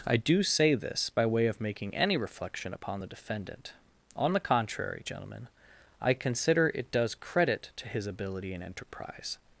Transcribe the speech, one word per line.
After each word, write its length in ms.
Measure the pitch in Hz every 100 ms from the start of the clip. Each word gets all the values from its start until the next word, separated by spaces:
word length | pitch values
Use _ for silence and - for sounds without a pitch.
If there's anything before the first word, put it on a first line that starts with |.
I 120 | - 120
do 260 | - 180
say 300 | 196 - 156
this 380 | 135 - - -
by 120 | -
way 200 | 113 113
of 160 | 113 107
making 340 | 107 104 101
any 220 | - 196 175
reflection 560 | 104 - 90 - 92
upon 300 | 95 - 98
the 60 | 95
defendant; 680 | - - 107 92 - - - _ _ _ -
on 160 | 147
the 80 | 185
contrary, 640 | - 120 110 - 98 -
gentlemen, 440 | - 95 101 104 123 _ - - - _
I 140 | 127
consider 560 | 127 135 123 - 165 160
it 180 | - 123
does 220 | 120 117
credit 560 | - - 175 160 110 - -
to 120 | -
his 180 | 113 101
ability 460 | 95 98 95 95
and 100 | 90
enterprise. 760 | 90 90 - - - - - - _ _